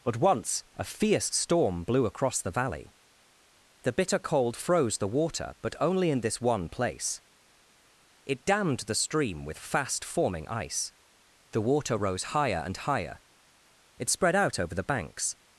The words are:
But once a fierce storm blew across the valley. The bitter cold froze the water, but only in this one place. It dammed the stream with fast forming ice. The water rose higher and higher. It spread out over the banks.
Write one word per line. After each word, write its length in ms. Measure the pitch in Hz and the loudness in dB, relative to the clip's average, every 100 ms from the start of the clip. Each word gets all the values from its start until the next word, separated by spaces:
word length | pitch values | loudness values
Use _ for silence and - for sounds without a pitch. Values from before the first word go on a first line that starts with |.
But 140 | - 113 | -2 4
once 460 | 180 139 87 - - | 4 4 0 -6 -6
a 80 | - | -10
fierce 500 | - - 214 156 - | -10 0 2 4 2
storm 500 | - - 170 120 85 | -2 2 4 4 0
blew 220 | 85 127 | 2 2
across 360 | 110 - 131 - | 2 0 -2 0
the 100 | 98 | -2
valley. 400 | 104 127 76 - _ _ _ _ _ _ _ _ _ | -2 -2 -4 -12 _ _ _ _ _ _ _ _ _
The 100 | 135 | -2
bitter 260 | 120 180 196 | 0 0 0
cold 360 | - 147 120 | 2 2 2
froze 420 | 117 - 175 120 - | 0 2 4 4 0
the 100 | 101 | 0
water, 480 | 127 160 - - - | 0 0 -2 -8 -6
but 140 | 113 - | -8 0
only 320 | 156 190 175 | 2 2 2
in 100 | 135 | 2
this 180 | 110 - | 0 0
one 300 | 117 110 82 | 0 0 -2
place. 520 | - 120 65 - - _ _ _ _ _ _ _ _ _ _ | -2 -4 -2 -6 -6 _ _ _ _ _ _ _ _ _ _
It 200 | - 135 | -6 -4
dammed 360 | - 202 185 123 | 2 2 2 0
the 140 | - | -2
stream 500 | 107 - 156 127 78 | -2 0 0 0 -4
with 120 | 71 - | -8 -10
fast 480 | - 156 127 - | -2 -2 -2 -6
forming 420 | - - 135 85 76 | -4 0 0 -2 -4
ice. 460 | 113 69 - - _ _ _ _ _ _ | -6 -4 -6 -6 _ _ _ _ _ _
The 100 | 117 | -2
water 360 | 107 147 - 110 | 2 2 0 0
rose 280 | 101 92 | 0 -2
higher 380 | - 151 139 87 | -2 0 2 0
and 120 | 76 95 | -2 -4
higher. 440 | - 131 76 - _ _ _ _ _ _ _ - | -2 -2 -4 -12 _ _ _ _ _ _ _ -8
It 120 | 127 | -4
spread 260 | - 180 190 | 2 2 4
out 240 | 175 - | 2 0
over 140 | 85 | -2
the 100 | 90 | -2
banks. 520 | 92 135 71 - - - _ | -2 -4 -4 -6 -6 -8 _